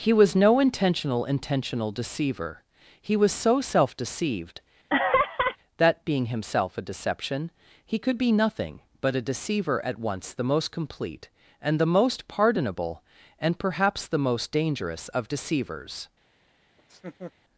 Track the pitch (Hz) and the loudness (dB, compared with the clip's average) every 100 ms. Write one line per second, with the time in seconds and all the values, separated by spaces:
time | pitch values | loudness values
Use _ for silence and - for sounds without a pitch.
0 | 220 220 202 190 202 247 269 - 190 175 | 4 6 6 8 6 6 4 2 0 2
1 | 143 120 123 139 - 139 - 123 110 101 | 0 -2 0 -2 0 -2 -2 -4 -4 -4
2 | 117 - 143 117 80 78 _ _ - _ | -6 -2 -2 -2 -8 -10 _ _ -20 _
3 | - 214 208 - 226 262 254 190 139 - | -2 4 4 4 2 2 2 4 2 0
4 | 123 - 165 101 82 - _ _ _ - | -8 -4 -2 -2 -6 -14 _ _ _ -2
5 | - 523 587 - 508 - _ - 165 - | 2 2 0 -2 -4 -4 _ 2 2 2
6 | - 143 117 117 - 123 92 - 98 95 | -2 -2 0 -4 -2 -2 -2 -4 -8 -6
7 | 104 90 - 139 165 _ _ _ _ 220 | -4 -4 -6 -6 -8 _ _ _ _ -4
8 | - 233 247 214 220 - 82 - _ _ | -2 0 2 4 2 -2 -8 -8 _ _
9 | 135 127 120 127 - 208 165 123 123 113 | -2 0 -2 -6 -2 -2 0 -2 -2 -4
10 | 113 95 - - 123 151 - - 156 - | -4 -4 -8 -4 0 0 -2 -6 -8 -6
11 | 95 76 - _ _ _ 147 156 165 180 | -8 -8 -20 _ _ _ -2 2 4 4
12 | 247 - - - 220 208 120 90 85 82 | 2 -2 -10 0 2 2 -2 -4 -6 -6
13 | _ _ - _ 160 170 190 160 196 - | _ _ -20 _ -4 -2 -4 0 -2 -2
14 | - 156 135 120 - 151 160 143 87 82 | -4 -2 0 -2 -2 -2 0 -2 -6 -8
15 | - 127 113 143 - 151 107 76 71 - | -6 -6 -4 -8 -2 -2 -2 -8 -12 -14
16 | - _ _ _ _ _ _ _ _ - | -14 _ _ _ _ _ _ _ _ -18
17 | 180 - 175 _ _ | -18 -14 -18 _ _